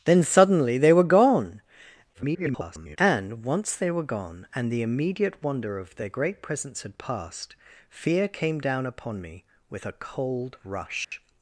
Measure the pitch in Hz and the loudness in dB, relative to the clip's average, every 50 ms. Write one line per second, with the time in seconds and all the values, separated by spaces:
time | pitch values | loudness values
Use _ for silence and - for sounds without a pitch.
0 | _ - 175 185 160 - - 185 190 190 196 165 135 120 120 131 143 156 165 175 | _ 6 6 6 6 6 8 8 8 8 6 4 4 2 2 6 6 8 8 8
1 | 180 160 180 196 240 269 262 160 107 87 92 104 _ _ _ - - - - _ | 6 6 6 6 6 6 4 2 0 -4 -10 -18 _ _ _ -20 -20 -20 -20 _
2 | _ _ _ - 123 143 160 185 180 147 123 - 87 82 - 82 80 76 76 - | _ _ _ -8 -4 -4 -4 -2 -4 -4 -4 -4 -8 -10 -12 -16 -16 -14 -2 2
3 | 180 202 151 104 98 98 117 113 110 123 147 196 208 - - - 190 175 170 170 | 2 2 2 0 -2 -6 -10 -8 -4 -2 -2 -2 -2 -6 -6 -4 -4 -2 -2 -4
4 | 156 131 120 104 95 85 82 90 95 _ - 131 120 117 120 120 117 113 120 135 | -4 -4 -6 -6 -6 -8 -12 -14 -16 _ -8 -4 -4 -2 -2 -2 -2 -2 -2 -2
5 | 151 185 190 202 202 196 - _ - 147 139 131 107 107 101 95 92 - - - | -2 -4 -2 -2 -4 -4 -4 _ -6 -4 -4 -4 -6 -6 -6 -8 -10 -12 -10 -10
6 | 110 98 - 127 139 175 202 _ - - 151 135 - - - - - 107 - - | -10 -8 -4 -4 -4 -4 -4 _ -10 -8 -8 -8 -8 -10 -12 -12 -14 -14 -16 -12
7 | - - 127 104 82 82 - - - _ - _ _ - - - _ _ - - | -8 -6 -6 -6 -6 -10 -12 -14 -16 _ -18 _ _ -20 -20 -20 _ _ -20 -6
8 | - 156 165 185 202 196 - - 160 160 160 151 139 139 131 131 131 127 - - | -2 0 0 0 0 -2 -4 -4 -2 -2 -2 -2 -2 -2 -2 -2 -4 -6 -8 -10
9 | - 120 107 98 87 80 80 87 _ _ _ _ _ _ - 98 - 104 - _ | -10 -8 -8 -8 -8 -10 -14 -16 _ _ _ _ _ _ -14 -10 -10 -10 -10 _
10 | - - - - 131 131 131 123 123 127 - _ - 95 98 95 85 - - - | -16 -10 -6 -6 -4 -4 -4 -6 -6 -8 -12 _ -12 -10 -8 -8 -8 -8 -8 -10
11 | - _ - - _ _ _ _ | -10 _ -12 -20 _ _ _ _